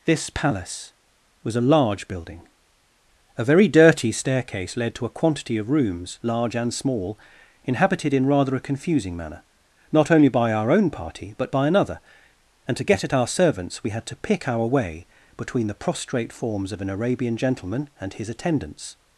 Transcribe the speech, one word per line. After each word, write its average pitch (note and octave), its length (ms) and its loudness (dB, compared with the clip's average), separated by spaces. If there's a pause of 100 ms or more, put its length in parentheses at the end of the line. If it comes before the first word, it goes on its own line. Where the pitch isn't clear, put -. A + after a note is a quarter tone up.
This D#3+ 260 0
'palace' - 640 -6 (500)
was A2 120 -6
a A#2+ 120 2
large C3 400 2
building; E2+ 400 -12 (880)
a A#2 80 -4
very E3+ 220 6
dirty D#3 440 6
staircase A2+ 640 -4
led A#2 200 -4
to A#2+ 100 -6
a A2+ 60 -6
quantity C#3+ 460 -2
of G#2+ 120 -4
rooms, G2 540 0
large A#2 320 -2
and A#2+ 180 -2
small, A2 460 -4 (460)
inhabited D#3 480 0
in C3 120 4
rather C3+ 300 2
a B2+ 60 -4
confusing C3 560 -2
manner, D#2 260 -12 (480)
not D#3 180 4
only D3+ 200 8
by A#2 240 2
our G#2+ 180 0
own G3 180 4
party, F2+ 480 -10
but B2+ 140 -4
by C#3 160 2
another, D#3 320 2 (680)
and B2 120 -2
to A#2+ 100 -6
get G3 160 2
at - 100 -2
our B2+ 140 2
servants - 560 0
we A#2 60 -2
had G#2+ 160 -6
to B2 100 -12
pick - 320 -2
our A#2 180 0
way G2+ 400 0 (300)
between A#2 320 -2
the G2+ 80 -4
prostrate C3 560 -4
forms G2+ 400 -4
of G2+ 80 -8
an G2 100 -4
Arabian A#2 460 -2
gentleman B2+ 540 -4 (100)
and G2 140 -10
his G#2 160 -8
attendants. A#2+ 680 -6 (220)